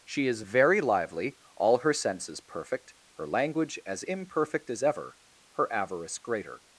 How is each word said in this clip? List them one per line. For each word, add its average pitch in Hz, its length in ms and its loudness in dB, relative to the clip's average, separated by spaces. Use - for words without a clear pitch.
She 139 240 -2
is 117 140 -2
very 131 420 6
lively, 98 560 0
all 117 220 6
her 139 140 2
senses 90 460 -4
perfect, - 560 -8
her 78 120 -8
language 147 580 0
as 95 200 -6
imperfect 180 680 -2
as 123 140 -4
ever, 80 340 -2
her - 200 -2
avarice 90 460 -4
greater." 90 480 -8